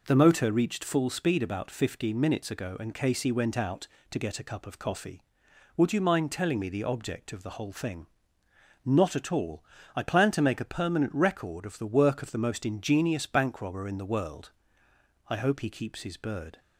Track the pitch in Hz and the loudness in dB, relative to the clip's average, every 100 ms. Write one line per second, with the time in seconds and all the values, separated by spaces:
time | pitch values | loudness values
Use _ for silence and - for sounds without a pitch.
0 | - 135 160 165 113 110 120 - - 147 | 6 8 8 8 2 2 0 -2 -2 0
1 | 127 - 170 175 107 95 - - 139 - | 0 0 0 0 0 -4 -6 -2 -2 0
2 | 113 110 151 135 - 104 92 92 110 - | -4 0 2 0 -4 -8 -8 -6 -8 -2
3 | 131 123 131 120 117 120 98 95 - _ | -2 0 0 0 0 0 -4 -6 -12 _
4 | _ 117 110 - - 104 101 - - 95 | _ -6 -4 -6 -8 -10 -10 -8 -6 -6
5 | 95 92 _ _ _ - _ - 175 208 | -10 -16 _ _ _ -20 _ 2 2 4
6 | 185 165 156 - 180 120 95 98 110 123 | 2 2 0 -2 0 0 -2 -4 -4 -4
7 | - 87 - 101 95 - 104 - 123 87 | -6 -10 -10 -12 -12 -10 -10 -8 -8 -8
8 | 78 _ _ _ _ _ _ _ 127 139 | -14 _ _ _ _ _ _ _ 4 6
9 | 180 - - 165 85 78 _ - - - | 6 2 -2 -2 -2 -8 _ -20 -8 -6
10 | 113 170 208 - 147 120 120 - 170 170 | 2 4 4 4 2 2 -4 -2 0 2
11 | 135 143 190 - 90 85 101 - 110 120 | 2 2 0 0 -10 -10 -12 -8 0 4
12 | 143 139 - 113 117 117 113 107 117 147 | 4 2 -6 -2 -2 -2 -4 -4 2 4
13 | 165 156 - 135 131 - 95 92 98 98 | 4 0 0 0 0 -4 -8 -6 -6 -6
14 | 98 110 82 73 - _ _ _ _ _ | -2 -2 -2 -10 -18 _ _ _ _ _
15 | _ _ _ 107 131 139 110 - 110 - | _ _ _ -2 0 0 -4 -6 -10 -8
16 | 101 87 110 101 80 - _ | -12 -8 -8 -8 -10 -16 _